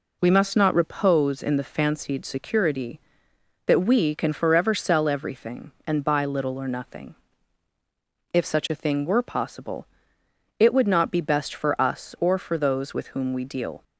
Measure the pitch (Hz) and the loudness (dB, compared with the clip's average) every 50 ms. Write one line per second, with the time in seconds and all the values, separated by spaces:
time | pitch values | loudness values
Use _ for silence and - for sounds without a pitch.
0 | _ _ _ _ - 180 185 196 196 - - 214 202 190 - 170 160 _ - - | _ _ _ _ 2 4 4 4 2 2 2 2 2 4 4 2 0 _ -4 0
1 | - 190 175 156 143 139 139 - - 147 147 139 139 - - - 151 151 151 - | 4 4 4 4 4 0 -2 -4 -2 0 0 0 -2 -4 -2 0 0 0 0 -2
2 | - - 139 131 - - - 135 - - - 220 196 160 139 135 123 117 - - | -4 -6 -6 -6 -6 -6 -8 -8 -6 -2 0 0 2 2 0 -2 -6 -8 -10 -14
3 | _ _ _ _ _ _ _ _ _ _ _ _ _ - 170 170 185 208 262 247 | _ _ _ _ _ _ _ _ _ _ _ _ _ 4 4 4 6 4 4 4
4 | 170 151 151 - - 151 151 - - 160 160 165 185 220 214 - - - 170 156 | 4 2 0 0 -2 -2 0 0 2 4 4 4 4 2 -2 -2 0 2 2 2
5 | 156 151 143 139 147 98 - - - 113 120 - - 147 _ _ _ - 156 151 | 2 2 0 -2 -4 -8 -10 -8 -10 -12 -12 -10 -14 -18 _ _ _ -2 -2 0
6 | 143 156 151 143 143 139 139 139 135 131 131 135 135 131 123 123 123 _ - - | 0 0 0 0 0 -2 -2 -2 -2 -4 -4 -4 -6 -4 -4 -6 -8 _ -14 -14
7 | - - 160 _ _ _ _ _ _ _ _ _ _ _ _ _ _ _ _ _ | -14 -16 -18 _ _ _ _ _ _ _ _ _ _ _ _ _ _ _ _ _
8 | _ _ _ _ _ _ - 175 165 - - 151 - - 160 - - 151 143 143 | _ _ _ _ _ _ 0 0 0 2 -2 -2 -2 -2 -8 -4 -2 -2 0 0
9 | 143 156 196 240 240 - - 131 113 - - - - - 92 64 - _ _ _ | 0 0 0 0 0 -2 -4 -4 -4 -4 -8 -14 -8 -8 -8 -8 -10 _ _ _
10 | _ _ _ _ _ _ _ _ _ _ _ _ 214 233 - 262 240 202 190 170 | _ _ _ _ _ _ _ _ _ _ _ _ 4 4 4 4 2 4 2 2
11 | 165 - - 175 156 - 147 147 - - - - - 151 - - 131 127 139 - | 2 2 -2 -4 0 0 -2 -2 -2 -6 -10 -4 -2 -2 0 2 0 0 -2 -6
12 | - - - _ 170 180 185 185 - - 170 151 147 139 135 131 135 - - 131 | -14 -18 -6 _ 0 0 0 -2 -2 -6 -4 0 0 0 0 -2 -4 -6 -6 -8
13 | 131 - - 139 131 131 131 127 127 135 - 131 117 85 73 - _ _ _ | -8 -6 -6 -4 -4 -4 -4 -4 -6 -6 -6 -6 -6 -6 -8 -12 _ _ _